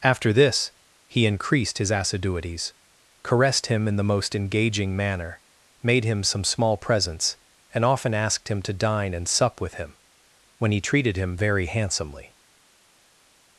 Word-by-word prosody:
After 125 -4 +3
this 135 -2 +5 0.4
he 120 - +2
increased 105 +3 0
his 105 0 -1
assiduities, 90 -4 -2 0.5
caressed 130 +2 +3
him 110 -2 0
in 105 -1 -1
the 100 - 0
most 100 -1 0
engaging 105 -1 0
manner, 95 -4 -4 0.4
made 120 0 +3
him 110 -3 -1
some 95 +1 +1
small 110 +3 +2
presents, 95 -8 0 0.4
and 115 0 +1
often 130 -2 +1
asked 105 -1 0
him 105 -3 -3
to 105 - -4
dine 105 -1 -1
and 85 0 -7
sup - - +2
with - - -7
him, - - -11 0.6
when 110 - 0
he 105 -1 0
treated 120 -7 +1
him 90 -1 -4
very 100 -1 +1
handsomely. 90 -8 -4
105 Hz, 150 wpm, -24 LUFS, 95-115 Hz, 0.6 s, this